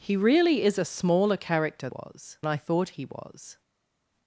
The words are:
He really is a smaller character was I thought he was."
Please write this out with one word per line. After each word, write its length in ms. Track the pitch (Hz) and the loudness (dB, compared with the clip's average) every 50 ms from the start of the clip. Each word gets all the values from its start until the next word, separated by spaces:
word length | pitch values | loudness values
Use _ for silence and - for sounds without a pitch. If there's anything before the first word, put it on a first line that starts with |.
| - | -2
He 140 | - 202 | -2 -2
really 460 | 190 196 226 277 339 349 349 311 - - | 2 4 4 6 6 4 4 2 2 2
is 160 | 208 196 196 | 0 2 0
a 60 | 175 | -4
smaller 520 | - - - - 180 170 180 202 208 202 | -4 -4 -4 0 2 4 4 4 2 0
character 500 | 185 - - 170 160 156 151 - - - | -2 -2 -2 0 0 0 -2 -6 -8 -12
was 500 | 127 - - - - - - - - - _ - | -12 -12 -12 -16 -16 -20 -20 -20 -20 -18 _ -4
I 120 | 151 151 | -4 -4
thought 420 | 143 _ - 165 170 185 175 - - | -4 _ -2 -2 -2 -2 -4 -8 -14
he 60 | 135 | -14
was." 500 | - - - - - - - - - - _ _ _ _ _ _ _ _ _ _ _ _ _ _ | -12 -14 -16 -16 -18 -20 -20 -20 -20 -20 _ _ _ _ _ _ _ _ _ _ _ _ _ _